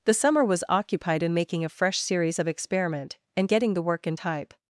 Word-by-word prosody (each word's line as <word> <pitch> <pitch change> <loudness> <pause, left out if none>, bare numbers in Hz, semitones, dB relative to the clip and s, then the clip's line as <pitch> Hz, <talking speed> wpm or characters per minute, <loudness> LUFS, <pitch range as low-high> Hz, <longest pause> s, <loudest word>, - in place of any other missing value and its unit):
The 220 - +6
summer 290 +5 +5
was 185 -8 +1
occupied 185 -4 0
in 170 0 +1
making 170 0 -1
a 160 - -3
fresh 185 +3 +1
series 170 -3 0
of 170 - 0
experiment 165 -3 -3 0.2
and 190 +1 +2
getting 220 0 +3
the 175 - -1
work 170 0 -2
in 160 0 -2
type. 160 -4 -5
175 Hz, 215 wpm, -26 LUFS, 165-195 Hz, 0.2 s, The